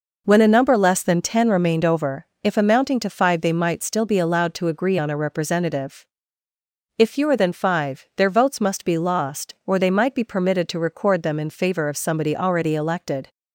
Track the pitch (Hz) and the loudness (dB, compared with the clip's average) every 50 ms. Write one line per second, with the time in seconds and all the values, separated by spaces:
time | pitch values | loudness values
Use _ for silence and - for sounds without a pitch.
0 | _ _ _ _ _ 202 202 214 220 214 214 233 262 277 262 208 196 180 185 - | _ _ _ _ _ 4 6 6 6 6 6 4 4 4 4 4 4 2 2 0
1 | - - 175 175 - - - 226 233 233 208 180 175 170 165 160 165 165 165 160 | 0 0 0 0 -2 -2 -2 0 2 2 2 2 2 0 0 0 2 0 0 0
2 | 156 139 135 143 - _ _ _ - 208 - 220 208 208 220 247 269 - 277 233 | -2 -6 -6 -8 -14 _ _ _ -6 -2 0 2 2 4 2 2 2 0 -2 -4
3 | - 190 - - 190 180 175 165 165 170 165 170 175 170 165 - - - - 214 | -4 -6 -2 0 0 2 2 0 0 0 0 0 0 -2 -2 -4 -6 -4 -2 -4
4 | 226 202 214 185 170 165 175 170 170 170 - - 175 170 156 - 180 190 190 175 | -2 0 0 0 0 0 0 0 -2 -2 -4 -4 -4 -4 -4 -2 -2 0 0 0
5 | 151 147 147 147 151 147 _ 160 156 - 175 175 180 165 147 139 135 135 - - | -2 -2 -2 -2 -4 -4 _ -4 -4 -2 -2 -2 -2 -2 -4 -4 -6 -8 -12 -18
6 | _ _ _ _ _ _ _ _ _ _ _ _ _ _ _ _ _ _ _ - | _ _ _ _ _ _ _ _ _ _ _ _ _ _ _ _ _ _ _ 0
7 | 226 220 - 277 294 302 277 220 196 180 175 - - 190 180 160 147 139 131 - | 0 0 2 -2 0 0 2 2 2 0 0 -2 -2 0 0 0 -2 -4 -6 -10
8 | - _ _ - 196 196 180 226 254 277 - - 214 190 196 - - 185 170 160 | -16 _ _ 0 0 2 4 2 2 2 0 -2 -2 -2 -2 -4 -4 -2 -2 -2
9 | 165 180 180 180 147 135 139 - - - - _ _ - 190 190 185 185 185 202 | -2 -2 -2 -2 -2 -4 -6 -10 -14 -14 -16 _ _ -2 0 2 2 2 2 2
10 | 226 277 _ 262 220 - - 196 180 185 185 185 170 - - 170 165 160 _ - | 0 0 _ -4 -6 -4 -2 -2 0 0 0 0 -2 -4 -4 -4 -4 -4 _ -2
11 | - 202 190 175 156 160 151 151 151 156 - - 190 180 185 170 151 147 147 - | 0 0 0 0 0 -4 -4 -4 -6 -6 -4 -4 -2 -2 -2 -2 -4 -4 -4 -4
12 | - 175 160 156 151 151 151 - 180 185 180 170 160 156 156 151 151 160 165 180 | -4 -4 -2 0 0 0 0 0 -2 0 0 0 0 0 -2 -2 -2 -4 -4 -6
13 | _ - 143 135 131 _ _ _ _ _ | _ -6 -6 -6 -6 _ _ _ _ _